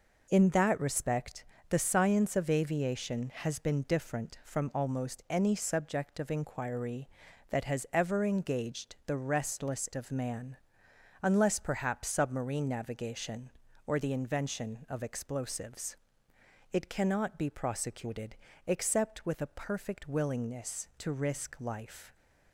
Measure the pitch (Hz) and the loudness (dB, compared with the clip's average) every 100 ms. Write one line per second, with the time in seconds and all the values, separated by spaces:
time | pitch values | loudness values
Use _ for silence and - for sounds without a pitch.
0 | _ _ - 190 190 185 202 - 143 - | _ _ 4 8 8 8 4 4 2 0
1 | - 123 - - - - - 170 - 190 | 2 0 -2 -16 -18 -20 0 2 4 4
2 | 190 208 208 196 160 156 156 151 135 127 | 6 6 4 2 4 2 4 0 0 -2
3 | - 120 123 - 160 147 156 147 135 165 | -4 -4 -4 -2 -2 0 0 0 2 0
4 | - 120 113 - - 156 143 143 139 131 | 0 -6 -6 -10 -4 -2 0 0 0 0
5 | 131 - _ 175 202 208 - 160 151 143 | -2 -6 _ 2 2 2 0 -2 0 -4
6 | 143 - 143 151 151 - 123 123 120 123 | -4 -6 -2 -2 -2 -4 -4 -2 -2 -6
7 | 139 - - - - 139 - 139 - 160 | -10 -18 -20 -20 -2 -2 0 -4 2 2
8 | 175 202 208 196 175 127 117 120 - - | 2 2 2 0 0 -2 -2 -8 -14 -12
9 | - 139 131 147 143 - 139 131 - 135 | -4 -4 0 0 0 -4 -4 -4 -4 -6
10 | 120 135 123 117 127 131 _ _ - - | -4 -2 -2 -4 -8 -14 _ _ -20 -20
11 | - - 190 196 214 - - 139 131 - | -20 -2 2 6 4 2 -2 -2 -2 -4
12 | - - 139 131 127 143 143 120 113 117 | -4 0 0 0 -2 -2 0 -2 -6 -6
13 | 117 117 - 113 127 - - - - 147 | -6 -6 -8 -8 -12 -20 -20 -16 -2 0
14 | 139 131 123 143 139 - 113 113 139 127 | 0 -2 0 -2 -2 -4 -6 -8 -8 -6
15 | 117 - - 139 123 - 117 123 - - | -6 -8 -6 -4 -4 -8 -10 -10 -12 -12
16 | _ _ _ _ - - - 185 - - | _ _ _ _ -20 -20 -4 -4 -2 0
17 | 190 196 220 - 147 - 127 110 - - | 2 2 -2 -2 -4 0 -4 -2 -6 -6
18 | 117 110 107 - - - - 180 - 220 | -8 -6 -10 -12 -20 -12 -2 0 2 2
19 | 214 - 170 160 147 - - 202 - 196 | 0 -2 -4 -4 -6 -8 -6 -4 -4 -8
20 | 147 147 147 123 117 123 - - - _ | -2 0 0 0 -4 -6 -8 -10 -12 _
21 | 160 139 143 139 - - 120 110 113 - | -6 -2 -2 -2 -8 -8 -6 -6 -10 -18
22 | - _ _ _ _ | -20 _ _ _ _